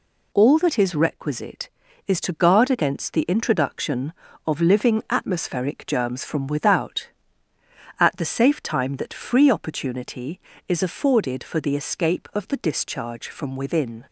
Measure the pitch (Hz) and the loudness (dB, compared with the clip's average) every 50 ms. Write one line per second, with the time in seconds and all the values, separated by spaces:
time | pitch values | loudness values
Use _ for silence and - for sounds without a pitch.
0 | _ _ _ _ _ _ _ 196 214 254 294 320 - 349 - - 196 180 175 151 | _ _ _ _ _ _ _ 6 6 6 6 6 4 2 2 2 0 2 2 0
1 | 160 165 _ _ - 156 123 - 110 98 - _ - _ _ _ _ _ _ _ | 0 0 _ _ -6 -6 -6 -6 -8 -12 -12 _ -16 _ _ _ _ _ _ _
2 | _ - 190 - - - 165 _ 175 170 185 208 247 - 262 - 165 139 143 - | _ -2 -2 -2 -2 -6 -2 _ 4 6 6 6 4 4 2 0 0 -2 -2 -4
3 | - - - 165 - - 185 220 - - 214 175 147 - _ - - - 135 123 | -8 -2 -2 -2 0 0 -2 -2 0 0 0 0 0 -2 _ -8 -4 -4 -2 -2
4 | 131 151 - _ - - - - _ - 151 143 170 170 196 214 - 247 220 220 | -4 -6 -8 _ -20 -20 -20 -8 _ -4 0 2 4 4 4 4 4 2 2 2
5 | - - 247 - - - 180 170 - - - 131 127 139 - - - - 147 127 | -2 -2 -4 -4 -2 -2 -4 -4 -4 -6 -6 -4 -4 -4 -4 -6 -6 -4 -2 0
6 | 123 120 123 127 - - - 143 135 135 147 151 - 214 190 147 113 - _ - | 0 -2 -4 -8 -8 -6 -4 -4 -2 -2 -4 0 2 2 2 2 0 -6 _ -12
7 | - - _ _ _ _ _ _ _ _ _ _ _ _ _ - - - - - | -12 -12 _ _ _ _ _ _ _ _ _ _ _ _ _ -20 -20 -20 0 2
8 | 175 165 - - - - - - 233 277 294 - - - - 139 127 135 143 131 | 2 2 2 0 -6 -6 0 2 4 4 4 0 -4 -4 -2 -2 -2 -2 -4 -6
9 | - - - - - - - 254 294 285 208 - - - - - - 131 120 127 | -6 -8 -10 -14 -6 0 4 6 6 6 4 2 -2 -8 -8 -6 -6 -4 -6 -6
10 | 120 - - 127 123 135 185 _ _ - - - _ - 180 160 190 175 - - | -8 -8 -10 -8 -8 -8 -8 _ _ -20 -20 -20 _ -4 -2 -2 -2 -4 -4 -2
11 | - 277 262 226 180 - 127 127 - - - 160 139 147 139 143 - - - - | 0 4 4 4 2 0 -6 -6 -8 -4 -4 -2 0 0 -2 -2 -4 -6 -4 -2
12 | 175 160 185 - _ - _ 208 190 - 285 - - 175 - - - - - 147 | 0 0 0 -2 _ -6 _ -6 -4 -4 -6 -2 -2 -2 -2 -2 -6 -6 -6 -6
13 | 113 120 120 113 - - - - 143 131 135 131 135 135 170 165 139 113 113 113 | -6 -6 -8 -10 -12 -14 -10 -8 -8 -6 -6 -6 -4 -2 0 -2 -2 -2 -8 -12
14 | 123 _ | -14 _